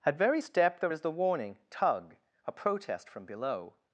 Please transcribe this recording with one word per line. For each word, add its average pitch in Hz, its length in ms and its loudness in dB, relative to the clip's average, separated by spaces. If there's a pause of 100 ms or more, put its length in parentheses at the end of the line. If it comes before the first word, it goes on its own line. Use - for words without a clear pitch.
At 147 140 2
very 254 240 4
step 175 420 2
there 170 140 0
is 156 120 -6
the 165 80 0
warning 160 460 -2 (140)
tug, 92 460 0 (280)
a - 60 -6
protest 196 580 -4
from 101 160 -14
below. 101 500 -8 (180)